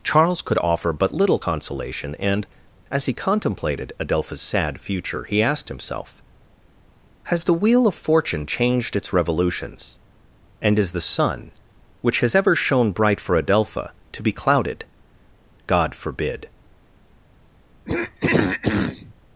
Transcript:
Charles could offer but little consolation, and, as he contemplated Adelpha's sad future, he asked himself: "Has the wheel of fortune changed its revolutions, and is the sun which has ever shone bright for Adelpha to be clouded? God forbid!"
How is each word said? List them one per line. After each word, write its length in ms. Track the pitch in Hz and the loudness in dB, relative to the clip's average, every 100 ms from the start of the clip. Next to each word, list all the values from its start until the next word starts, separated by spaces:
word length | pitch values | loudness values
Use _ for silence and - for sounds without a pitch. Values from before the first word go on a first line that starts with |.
Charles 380 | - 151 170 180 | 4 4 4 0
could 160 | - - | -2 0
offer 320 | 85 85 85 | 2 2 0
but 200 | 76 95 | 0 0
little 260 | 80 - - | 2 2 2
consolation, 760 | - 78 - 69 64 - 73 73 | 0 -4 -4 -6 -6 -8 -8 -4
and, 280 | 98 101 104 - - _ _ | -2 -2 -4 -14 -20 _ _
as 160 | 143 135 | -2 -2
he 60 | |
contemplated 800 | 120 - 208 147 95 78 69 69 - | -2 0 0 0 -2 -4 -4 -6 -8
Adelpha's 420 | 80 78 - 71 | 0 0 0 -4
sad 380 | - 104 76 71 | -2 0 -2 -6
future, 460 | - 95 - 64 | -6 -4 -4 -8
he 180 | 60 104 | -2 0
asked 260 | 117 147 - | 2 -2 -6
himself: 540 | 69 - 53 - - - - - _ _ _ _ _ _ _ | -10 -8 -8 -10 -18 -20 -20 -20 _ _ _ _ _ _ _
"Has 200 | - 170 | -4 -2
the 80 | - | 0
wheel 340 | 170 208 247 233 | 2 4 4 4
of 80 | |
fortune 520 | - - 160 - 80 - | 0 2 2 2 -4 -4
changed 480 | - 123 123 113 | 0 2 2 0
its 180 | 101 - | -4 0
revolutions, 840 | 92 82 80 90 - 58 - - - _ _ _ _ - _ | 0 2 2 2 0 -8 -12 -16 -16 _ _ _ _ -20 _
and 180 | 107 104 | 2 2
is 140 | 92 | 2
the 80 | 87 | 0
sun 500 | - - 143 65 78 - _ _ - _ | 0 0 0 -2 -10 -20 _ _ -20 _
which 200 | 120 - | 0 2
has 140 | 120 | 2
ever 200 | 190 196 | 4 4
shone 380 | 165 - 131 113 | 2 2 2 2
bright 260 | 92 107 101 | 2 2 2
for 180 | - 85 | 2 0
Adelpha 560 | 76 104 107 - - - _ | 4 2 2 -4 -8 -14 _
to 100 | - | -2
be 80 | 113 | -2
clouded? 540 | - - 139 - - - _ _ _ _ _ _ - - | 0 2 2 2 -8 -14 _ _ _ _ _ _ -20 0
God 280 | 90 80 | 2 2
forbid!" 540 | - 76 67 73 60 - _ - - _ _ _ - _ _ _ _ _ - - 349 339 - - - 95 - - 104 - - - - _ | -4 -8 -4 -6 -6 -14 _ -20 -20 _ _ _ -20 _ _ _ _ _ -18 -6 -4 -4 -4 0 2 0 -2 -2 0 -2 -6 -18 -20 _